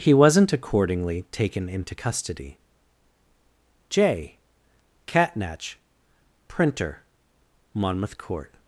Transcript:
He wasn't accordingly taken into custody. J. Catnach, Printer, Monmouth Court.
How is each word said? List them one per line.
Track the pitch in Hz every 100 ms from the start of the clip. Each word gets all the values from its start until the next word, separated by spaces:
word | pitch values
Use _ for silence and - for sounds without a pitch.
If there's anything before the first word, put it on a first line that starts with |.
He | -
wasn't | 139 147 175 196
accordingly | - - 107 92 90 87 87 -
taken | - 101 101 92
into | 95 90
custody. | - 123 - - 82 67 - _ _ _ _ _ _ _ _ _ _ _ _ _
J. | - 202 92 76 _ _ _ _ _ _ _ -
Catnach, | 170 170 - 90 78 - - _ _ _ _ _ _ _
Printer, | - 160 - 80 - _ _ _ _ _ _ _
Monmouth | 107 95 92 101 -
Court. | - 85 67 _